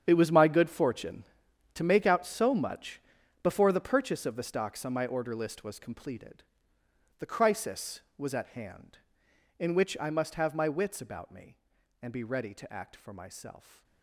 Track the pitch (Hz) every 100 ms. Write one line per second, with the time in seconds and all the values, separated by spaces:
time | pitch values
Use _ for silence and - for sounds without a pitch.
0 | - 170 165 165 160 160 165 - 147 -
1 | 82 92 - _ _ _ _ - 170 202
2 | 202 180 - - 233 240 107 95 - -
3 | _ _ _ _ 175 - 202 185 - 269
4 | 269 156 139 117 120 127 107 - 131 127
5 | 127 127 120 113 110 - 107 101 - 113
6 | 147 117 - - _ _ _ _ _ _
7 | _ _ 151 - 226 208 - 95 - -
8 | _ - 139 127 101 123 101 90 - _
9 | _ _ _ _ _ _ 170 175 190 -
10 | 151 156 156 - 160 156 156 147 196 -
11 | 117 92 - 92 95 _ _ _ _ _
12 | 123 123 113 131 110 101 - 104 90 -
13 | - 98 90 - 107 - _ - _ _